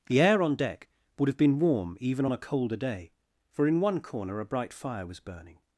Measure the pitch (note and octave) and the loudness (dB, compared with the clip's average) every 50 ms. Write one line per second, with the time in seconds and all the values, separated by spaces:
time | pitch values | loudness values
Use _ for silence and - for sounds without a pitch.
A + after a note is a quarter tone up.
0 | _ - B2+ C3 E3 G3 G#3+ G3+ F3 D#3 C#3+ - C#3+ A2 E2+ - - _ _ _ | _ 2 4 4 6 6 4 4 2 0 0 -2 -2 -4 -4 -10 -16 _ _ _
1 | _ _ _ - C#3 C#3 C3+ - D3 C#3+ C#3 C#3+ E3 E3+ C#3+ G#2+ F2+ F2 E2+ G2+ | _ _ _ 0 0 0 4 4 4 4 4 4 2 2 2 2 0 -4 -8 -4
2 | B2+ B2+ C3 C3 C#3 C3 B2+ A#2 - - D3 C3+ B2 A2+ A2+ G#2 B2+ C3 A2 F#2 | -4 -4 -2 0 0 -2 -2 -4 -4 -4 -2 -2 0 -2 -2 -4 -4 -6 -6 -8
3 | F2 - _ _ _ _ _ _ _ _ _ - D3 D3+ D#3+ E3 F#3+ G#3 G3 D#3+ | -12 -16 _ _ _ _ _ _ _ _ _ 2 2 4 4 4 2 0 0 -2
4 | - - - A#2 G2 F#2+ G2+ G#2+ G#2+ - C3+ B2+ A#2+ - - - - C3+ A#2+ G2+ | -6 -6 -8 -6 -6 -6 -6 -8 -6 -4 -4 -4 -4 -6 -12 -12 -10 -8 -8 -8
5 | F#2 F2 F2+ - _ G2 F2+ E2+ F2 E2+ E2 _ _ _ _ | -8 -10 -12 -14 _ -14 -14 -14 -16 -20 -20 _ _ _ _